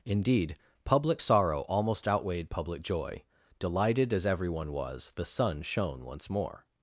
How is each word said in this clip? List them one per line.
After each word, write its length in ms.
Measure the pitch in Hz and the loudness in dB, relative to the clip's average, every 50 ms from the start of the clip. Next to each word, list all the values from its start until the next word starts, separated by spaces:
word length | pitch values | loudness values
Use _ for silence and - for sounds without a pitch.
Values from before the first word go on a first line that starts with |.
| _ | _
Indeed, 520 | 110 101 104 95 123 127 110 87 78 76 - _ _ _ _ _ | 2 0 2 4 4 4 4 2 0 -4 -10 _ _ _ _ _
public 380 | - - 143 147 156 160 - | 2 4 4 4 2 0 0
sorrow 420 | - - 117 104 95 85 76 71 | 4 4 4 6 6 4 0 -2
almost 440 | - - 95 101 107 110 107 - - | -2 0 0 2 2 2 0 0 0
outweighed 420 | 104 101 - - 98 87 87 82 80 | 0 0 2 0 -2 -2 -4 -4 -4
public 340 | - 90 80 85 85 76 | -6 -6 -4 -4 -6 -8
joy, 420 | 82 - 95 82 69 - - - - _ _ _ _ _ - _ | -4 -2 -2 -2 -2 -4 -8 -10 -14 _ _ _ _ _ -10 _
delighted 540 | - 90 85 92 104 113 117 127 131 117 | -4 0 2 2 2 4 4 2 2 2
as 120 | 110 95 85 | 2 0 2
everyone 460 | 101 95 87 92 87 82 80 78 76 | 0 0 0 0 -2 -2 -2 -4 -4
was 420 | 71 71 67 64 65 67 - - _ | -4 -4 -4 -4 -6 -8 -10 -10 _
the 100 | - 87 | -6 -6
sun 380 | - - - 127 101 78 73 | -4 -2 0 0 0 0 -4
shone 420 | 76 - - 113 101 82 67 64 62 | -6 -4 -2 -2 -2 -2 -4 -6 -10
once 240 | 62 67 76 - - | -10 -10 -12 -8 -4
more. 360 | 98 101 92 - - - _ _ _ _ | -2 -2 -2 -4 -6 -12 _ _ _ _